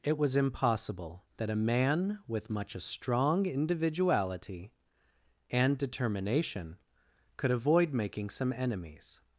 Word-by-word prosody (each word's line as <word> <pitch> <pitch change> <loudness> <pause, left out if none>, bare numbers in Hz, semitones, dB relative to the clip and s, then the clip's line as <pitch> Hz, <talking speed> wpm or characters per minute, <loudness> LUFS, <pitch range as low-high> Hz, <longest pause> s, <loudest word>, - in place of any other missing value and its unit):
It 155 +1 +1
was 145 -3 +2
impossible 110 - 0
that 110 -1 -4
a 110 - -1
man 140 - +2
with 110 0 -5
much 105 -2 -4
a 95 - -8
strong 135 - +1
individuality 150 - 0 0.8
and 130 +3 +3
determination 110 - -2 0.6
could 130 - 0
avoid 150 +7 +4
making 105 -4 -3
some 130 +3 -1
enemies. 100 - -6
125 Hz, 115 wpm, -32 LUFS, 105-145 Hz, 0.8 s, avoid